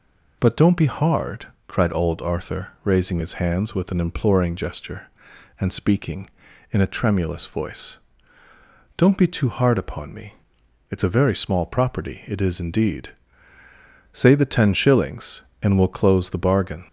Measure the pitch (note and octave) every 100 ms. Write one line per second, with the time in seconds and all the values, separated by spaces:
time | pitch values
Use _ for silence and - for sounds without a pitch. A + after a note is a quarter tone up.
0 | _ _ _ _ A#2+ - E3 F3 D3+ -
1 | D#3+ C#3+ B1+ F#2 - _ - - F2 -
2 | E2+ E2 E2+ F2 - F2 F2+ _ G#2 F#2+
3 | F2+ E2+ D#2+ - F2 F2 G#2+ F#2+ F2 F2+
4 | E2+ - G#2+ F#2+ F2 E2+ E2+ - - E2
5 | - _ - - - _ F#2+ - - G2+
6 | - D#2+ G2 _ - - _ G#2 F#2+ -
7 | A#2 G2+ D#2+ D#2 - D#2+ D#2 - - -
8 | _ _ _ _ _ _ _ _ _ -
9 | F3+ F#3+ F3 - B2+ - B2 A2 - -
10 | D2 - G2+ _ _ _ _ _ _ -
11 | F#2+ G#2+ C#3 F#2+ - F#2 E2 - B2+ -
12 | C#2+ C#2 - G2 F#2+ E2+ E2+ G#2+ A2 C#2
13 | - - _ _ _ - - - - _
14 | _ - B2+ C#3+ C#3 - G#2 F#2 C#3 C3
15 | C#2+ G2 - - _ _ G#2 G2 F#2 -
16 | G2 F#2+ F2+ F2+ F#2 G2 F2+ E2 F2+